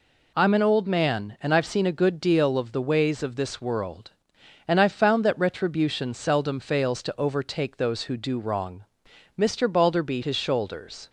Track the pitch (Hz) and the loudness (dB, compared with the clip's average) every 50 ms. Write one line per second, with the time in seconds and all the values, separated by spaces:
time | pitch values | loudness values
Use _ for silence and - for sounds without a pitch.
0 | _ _ _ _ _ _ _ 156 180 202 208 214 214 214 214 220 196 196 185 175 | _ _ _ _ _ _ _ 2 4 4 4 4 4 4 4 2 2 0 0 2
1 | 160 147 120 104 101 104 113 _ - 147 156 165 156 - - 208 190 180 160 - | 2 2 0 -2 -4 -8 -12 _ 0 2 2 2 2 2 0 0 0 0 2 2
2 | 180 185 180 156 - 180 170 160 151 139 131 131 123 113 113 135 127 135 156 156 | 2 2 2 0 0 2 4 4 4 2 2 0 -2 -2 -4 -4 -2 2 2 2
3 | 156 151 151 - 151 131 120 127 139 - - - 120 123 120 110 98 90 85 95 | 2 2 0 -2 -6 -6 -4 -4 -6 -6 -6 -8 -6 -4 -2 -2 -4 -6 -8 -14
4 | - - _ _ _ _ _ _ - - - _ _ - 170 185 196 202 - - | -18 -20 _ _ _ _ _ _ -20 -20 -20 _ _ 0 2 4 4 2 2 2
5 | 220 208 220 233 208 214 - - 180 180 - - 190 180 151 160 156 151 - - | 4 4 4 4 2 0 0 2 0 -2 0 -2 -4 -2 0 -2 -2 -2 -2 -4
6 | 135 123 120 - - 165 147 147 139 147 135 135 - - 151 143 135 127 123 - | -6 -6 -6 -6 -2 0 0 0 0 -2 -6 -6 -4 -2 -2 0 0 0 -2 -4
7 | - - - - 143 147 135 143 135 - - - 143 135 - - 131 120 117 110 | -6 -10 -4 -2 -4 -2 -2 -4 -6 -4 -4 -6 -6 -6 -4 -2 -2 -2 -2 -4
8 | - - 127 117 107 131 127 120 104 110 107 98 92 90 90 95 104 _ _ _ | -6 -6 -6 -6 -4 -4 -4 -4 -4 -4 -4 -4 -4 -6 -10 -14 -18 _ _ _
9 | _ - - - _ _ _ - 202 - - - 254 220 165 180 170 170 160 175 | _ -20 -20 -20 _ _ _ 0 0 0 0 -2 -2 2 4 4 4 4 4 0
10 | 156 139 135 127 123 147 135 - - - 139 120 107 95 95 78 - - - - | -2 -2 -4 -4 -2 -4 -4 -4 -2 0 0 0 0 -4 -8 -12 -12 -14 -18 -18
11 | - _ | -18 _